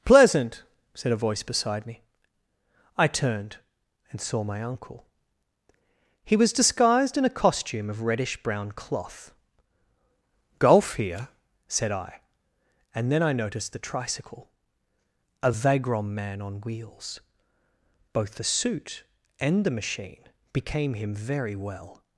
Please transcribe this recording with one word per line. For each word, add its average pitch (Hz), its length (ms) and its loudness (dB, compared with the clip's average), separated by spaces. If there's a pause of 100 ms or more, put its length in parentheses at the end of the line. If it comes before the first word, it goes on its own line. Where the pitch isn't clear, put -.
"Pleasant," 214 580 8 (300)
said - 180 -2
a 113 140 0
voice 107 180 0
beside 107 420 -4
me. 117 160 -14 (960)
I 165 100 4
turned, 107 500 -2 (520)
and 110 100 -10
saw 110 240 -2
my 104 180 -4
uncle. - 460 -10 (1160)
He 214 100 4
was 220 180 4
disguised 247 640 4
in 269 80 2
a 247 140 -2
costume 107 500 0
of 104 120 -6
reddish 117 420 -2
brown 104 280 -4
cloth. - 600 -8 (1300)
"Golf 156 360 8
here?" 104 340 -6 (380)
said - 240 -2
I, 92 300 -8 (720)
and 120 160 0
then 156 100 2
I 160 120 2
noticed 110 400 -4
the - 120 -10
tricycle. - 680 -8 (920)
"A 127 80 4
vagrom 117 680 0
man 101 260 -6
on 101 200 -8
wheels!" 113 580 -12 (960)
Both 107 220 -4
the - 80 -12
suit - 600 -4 (360)
and 175 260 0
the 127 120 0
machine - 520 -10 (240)
became 143 420 -4
him 104 200 -6
very 110 420 -6
well. 98 460 -12 (140)